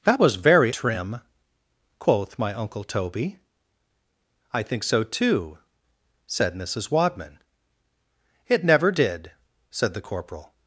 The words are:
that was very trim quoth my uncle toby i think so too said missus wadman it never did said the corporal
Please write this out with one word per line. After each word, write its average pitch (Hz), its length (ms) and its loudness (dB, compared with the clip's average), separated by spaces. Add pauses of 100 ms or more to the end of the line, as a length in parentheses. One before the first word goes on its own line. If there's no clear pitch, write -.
that 247 160 4
was 143 160 6
very 127 380 6
trim 110 480 -4 (760)
quoth 104 380 0
my 104 160 -2
uncle 107 300 -8
toby 107 560 -6 (1120)
i 117 120 -4
think 110 200 -6
so 113 220 0
too 113 540 -4 (680)
said 90 300 -2
missus 92 340 -8
wadman 147 480 -2 (1080)
it 165 160 0
never 165 260 4
did 92 420 -2 (380)
said 110 220 -2
the 104 80 -8
corporal 85 540 -12 (120)